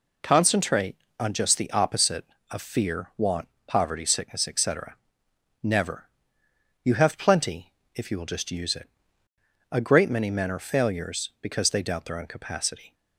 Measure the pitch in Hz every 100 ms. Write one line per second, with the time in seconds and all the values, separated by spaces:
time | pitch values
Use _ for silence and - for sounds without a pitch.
0 | _ _ - 147 180 208 - 110 95 -
1 | _ - 110 101 98 - 107 104 95 -
2 | - 82 _ _ _ 104 - - 95 82
3 | 87 - 104 85 - _ - 101 82 80
4 | 80 - 90 - - - - 78 - -
5 | _ _ _ _ _ _ 107 107 87 80
6 | _ _ _ _ _ _ _ _ 127 113
7 | 156 - - 185 - 85 - _ _ -
8 | - 95 85 85 - 87 87 - - _
9 | _ _ _ _ _ _ _ 127 113 143
10 | 196 117 104 101 92 92 - 139 120 90
11 | 82 87 - _ 107 - 95 104 92 85
12 | - 85 80 - - 82 - - - _
13 | _